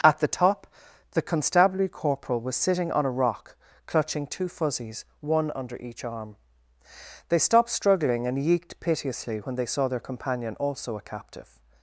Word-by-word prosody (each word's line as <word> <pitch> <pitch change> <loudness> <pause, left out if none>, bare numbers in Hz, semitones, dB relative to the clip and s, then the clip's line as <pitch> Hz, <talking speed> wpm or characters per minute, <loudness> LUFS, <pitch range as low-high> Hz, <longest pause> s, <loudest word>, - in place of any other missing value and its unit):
At 155 -1 +8
the 150 - +3
top, 185 +5 +2 0.4
the - - +2
constabulary 185 +4 +4
corporal 140 -7 -2
was 130 +2 -3
sitting 180 -2 +1
on 150 - +2
a 135 - +1
rock, 125 -3 -1 0.3
clutching 155 -2 0
two 180 +6 -4
Fuzzies, 125 -10 -4
one 155 0 0
under 125 -2 -7
each 120 -1 -11
arm. 110 -3 -8 0.9
They 170 - +5
stopped 235 +6 +6
struggling 150 - +2
and 125 +2 -1
yeeked 170 +4 0
piteously 130 -9 -2
when 125 +5 -6
they 125 0 -1
saw 135 +3 0
their 125 -1 -3
companion 125 -3 -5
also 140 -5 -3
a - - -11
captive. 65 - -13
140 Hz, 160 wpm, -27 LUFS, 120-165 Hz, 0.9 s, At